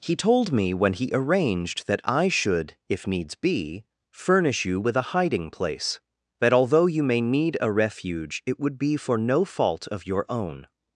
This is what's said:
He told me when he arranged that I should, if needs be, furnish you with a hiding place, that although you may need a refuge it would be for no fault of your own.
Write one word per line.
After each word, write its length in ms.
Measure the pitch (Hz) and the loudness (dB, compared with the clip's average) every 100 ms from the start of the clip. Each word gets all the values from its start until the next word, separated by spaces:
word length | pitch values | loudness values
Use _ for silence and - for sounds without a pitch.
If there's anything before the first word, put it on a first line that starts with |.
He 140 | - | -2
told 360 | 175 208 247 208 | -2 2 2 2
me 220 | 123 92 | 0 0
when 200 | 92 98 | 2 2
he 180 | 92 127 | 2 -2
arranged 720 | 131 135 196 143 90 87 - | -2 0 0 2 0 -4 -6
that 160 | - 101 | -4 -2
I 240 | - 135 185 | 0 0 0
should, 460 | - 104 87 78 _ _ | 0 0 0 -2 _ _
if 160 | 95 | -6
needs 300 | - 92 76 | -2 -4 -4
be, 500 | - 175 151 76 90 _ _ _ | -4 -2 -2 -6 -10 _ _ _
furnish 560 | - - 185 160 117 | -8 2 2 2 0
you 160 | 92 92 | -2 0
with 160 | 113 123 | 0 -2
a 160 | 123 | -2
hiding 380 | 180 180 110 82 | -2 0 -2 -4
place, 480 | - 87 67 - - _ _ _ _ | -6 -6 -4 -8 -8 _ _ _ _
that 120 | 120 | 4
although 360 | 123 123 156 175 | 4 6 4 4
you 160 | 156 | 2
may 180 | 139 120 | 2 2
need 340 | 117 135 165 - | 2 2 0 0
a 100 | 113 | 0
refuge 720 | 104 107 - 92 82 78 - - | 2 0 -2 -6 -6 -6 -8 -6
it 120 | 127 | -4
would 200 | 143 131 | -4 -2
be 180 | 143 147 | -2 -2
for 200 | - 113 | 0 0
no 280 | 113 139 | 2 0
fault 420 | 196 - 107 82 - | 0 0 0 0 -6
of 180 | 104 92 | -8 -2
your 180 | 95 - | -4 -2
own. 380 | 120 92 69 - _ _ | -4 -4 -8 -16 _ _